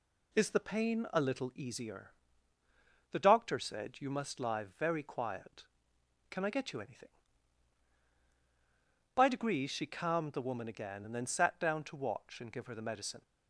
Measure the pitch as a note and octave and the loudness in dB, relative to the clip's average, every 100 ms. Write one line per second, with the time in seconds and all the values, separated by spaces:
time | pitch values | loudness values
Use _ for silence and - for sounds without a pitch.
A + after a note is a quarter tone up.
0 | _ _ _ G#3+ G3+ G3 - G#3+ A3+ A3+ | _ _ _ 2 4 0 0 -2 0 0
1 | A3+ E3 C3 B2+ B2+ - B2+ A2+ A2+ G2 | 2 2 2 0 -4 -4 -8 -6 -8 -8
2 | G2 _ _ _ _ _ _ _ _ _ | -14 _ _ _ _ _ _ _ _ _
3 | _ E3 G3 A3+ - C3 - G#2+ G#2+ - | _ 6 8 8 6 -4 -2 -6 -8 -6
4 | C#3 C#3 C#3 - A#2+ A2 G2+ - D#3 D#3+ | -4 -4 -4 -4 0 0 -4 -2 0 0
5 | - - A#2 F#2 - - - _ _ _ | -4 -4 -2 -4 -10 -20 -20 _ _ _
6 | _ _ _ - G3 C4+ C4 B2+ G#2 B2 | _ _ _ -4 -2 -2 -4 -8 -10 -14
7 | - _ _ _ _ _ _ _ _ _ | -20 _ _ _ _ _ _ _ _ _
8 | _ _ _ _ _ _ _ _ _ _ | _ _ _ _ _ _ _ _ _ _
9 | _ - C4 A#3+ A3+ D#3+ C3+ - D#3+ - | _ 6 6 6 0 0 -2 -4 -6 -4
10 | E3+ E3+ D#3 C#3+ B2+ B2 A2+ A2 G#2 G2+ | 0 0 0 -4 -4 -4 -6 -6 -8 -8
11 | G#2+ A#2+ B2 - F3 - E3+ D#3 - D3 | -6 -4 -4 2 2 4 0 0 -6 -4
12 | C3 G2+ - - A#2 B2+ A#2 A2 A2+ G#2+ | -4 -4 -8 -12 -10 -10 -8 -6 -6 -6
13 | G2+ A#2 _ _ | -8 -10 _ _